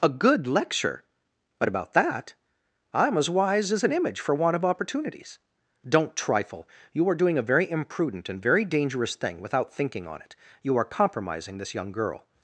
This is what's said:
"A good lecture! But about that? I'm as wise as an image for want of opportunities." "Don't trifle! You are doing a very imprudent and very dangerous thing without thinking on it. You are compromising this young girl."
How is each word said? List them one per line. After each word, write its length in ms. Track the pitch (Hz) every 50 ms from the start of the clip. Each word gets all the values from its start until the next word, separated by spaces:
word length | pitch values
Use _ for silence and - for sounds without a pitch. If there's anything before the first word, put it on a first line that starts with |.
| -
"A 60 | 156
good 380 | 131 127 - 247 302 233 135
lecture! 560 | 123 139 196 - - - - - - 65 - _ _ _ _ _ _ _ _ _ _ _ _
But 80 | -
about 260 | 104 95 95 87 - -
that? 400 | 165 - 349 139 113 - - - _ _ _ _ _ _ _ _ _ _ _
I'm 260 | - 123 147 196 180
as 120 | 156 143 170
wise 420 | 175 190 196 190 196 208 214 185
as 120 | 214 202 247
an 80 | 240
image 280 | 285 359 349 - - -
for 140 | - - 143
want 220 | 147 165 165 165
of 100 | 170 175
opportunities." 720 | 180 180 - 180 - - 277 311 254 - - - - - _ _ _ _ _ _ _ _ _ _
"Don't 280 | 127 139 160 156 - -
trifle! 520 | - - - 120 104 101 - - 85 - _ - - - _
You 160 | _ 147 165
are 80 | 196 175
doing 220 | 156 180 180 165
a 60 | 139 113
very 260 | 110 127 156 185 165
imprudent 580 | 165 156 151 _ - - 175 139 98 90 -
and 140 | - 95 95
very 240 | 95 120 147 202 226
dangerous 500 | 175 156 147 147 139 131 127 117 110 -
thing 260 | _ - 101 87 85
without 300 | 95 104 - 131 120 -
thinking 360 | - - 143 131 - 104 87
on 140 | 82 78 73
it. 140 | - _ - _ - - - _ -
You 120 | 135 131
are 80 | 120 113
compromising 720 | - - - 208 190 - 113 98 90 80 82 82 101 95 98
this 160 | 98 - -
young 180 | 107 92 101
girl." 340 | 95 110 110 95 78 - _ _ _ _